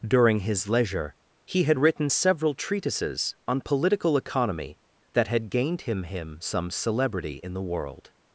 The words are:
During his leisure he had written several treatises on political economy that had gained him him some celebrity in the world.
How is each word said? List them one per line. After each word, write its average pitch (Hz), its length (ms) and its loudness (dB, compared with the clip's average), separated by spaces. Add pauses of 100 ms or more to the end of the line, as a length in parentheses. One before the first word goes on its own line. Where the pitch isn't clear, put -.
During 113 340 6
his 98 280 -2
leisure 95 480 0 (300)
he 180 180 0
had 143 160 2
written 151 320 4
several 156 460 2
treatises 101 800 -4 (140)
on 127 140 0
political 160 540 2
economy 90 640 -2 (340)
that 117 140 2
had 113 240 0
gained 143 320 -2
him 98 220 -2
him 80 360 -8
some 90 300 -4
celebrity 101 720 -2
in 90 120 -8
the 95 80 -4
world. 80 500 -6 (220)